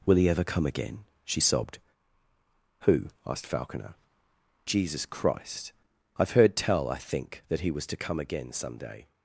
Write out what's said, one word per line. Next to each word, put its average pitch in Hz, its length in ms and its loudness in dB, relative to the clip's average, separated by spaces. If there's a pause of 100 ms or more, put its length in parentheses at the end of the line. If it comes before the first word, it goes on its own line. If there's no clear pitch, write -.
'Will 95 120 8
he 90 120 6
ever 85 140 2
come 85 220 0
again?' 64 380 -4 (200)
she - 180 -2
sobbed. - 400 0 (1040)
'Who?' 76 260 4 (160)
asked - 200 -6
Falconer. 62 500 -6 (680)
'Jesus 85 420 -2
Christ. - 680 -4 (460)
I've 95 140 2
heard 113 240 6
tell, 76 320 0
I 62 100 -4
think, - 520 -8
that 80 100 -2
he 87 120 -2
was 73 160 -6
to - 80 -6
come 82 240 -6
again 69 320 -8
some 60 260 -10
day.' 55 300 -14 (160)